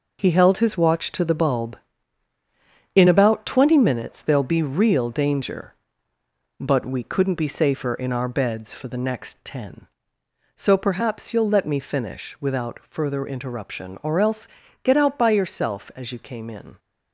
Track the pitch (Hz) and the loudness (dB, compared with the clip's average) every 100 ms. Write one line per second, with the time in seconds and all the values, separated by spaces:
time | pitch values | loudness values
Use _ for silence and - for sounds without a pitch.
0 | _ _ 190 165 185 190 226 180 165 165 | _ _ 2 6 4 4 0 2 2 2
1 | - - 165 160 160 120 117 123 _ _ | -2 -4 -2 0 0 0 -6 -10 _ _
2 | _ _ _ _ _ _ _ _ _ - | _ _ _ _ _ _ _ _ _ 6
3 | 180 175 208 226 - 254 294 311 202 120 | 6 8 6 4 0 2 4 6 4 0
4 | 120 - - 143 135 165 147 143 226 151 | -6 -6 0 2 2 0 0 0 2 2
5 | 120 117 143 143 - - - _ _ _ | 0 0 0 0 -4 -10 -12 _ _ _
6 | _ _ _ _ _ _ 139 135 - 131 | _ _ _ _ _ _ -2 -2 0 -6
7 | - - 185 170 151 - 147 135 127 120 | -4 -2 0 0 -4 0 0 0 -4 -4
8 | 127 123 123 123 127 110 110 - 123 123 | -4 -2 -2 -2 -2 -4 -10 -14 -10 -6
9 | 127 127 - - - 131 104 - - _ | -4 -6 -10 -14 -12 -10 -12 -14 -20 _
10 | _ _ _ _ _ - - 196 202 180 | _ _ _ _ _ -6 2 2 2 0
11 | 233 - - 233 220 208 - 143 - 143 | -2 -4 -4 -2 2 2 2 -4 -2 -4
12 | 107 - - - 139 131 120 - _ - | -4 -10 -14 -6 -4 -2 -6 -10 _ -6
13 | 147 139 135 131 131 120 101 - 92 95 | -4 -4 -6 -8 -8 -10 -10 -12 -12 -8
14 | 156 165 214 220 - - _ _ - 285 | -2 0 0 -2 -14 -20 _ _ 2 4
15 | 285 285 233 214 185 - 131 101 - - | 2 2 2 2 0 -4 -4 -4 -10 -12
16 | 120 123 - 120 113 104 76 95 _ _ | -10 -10 -12 -12 -10 -12 -16 -20 _ _
17 | _ | _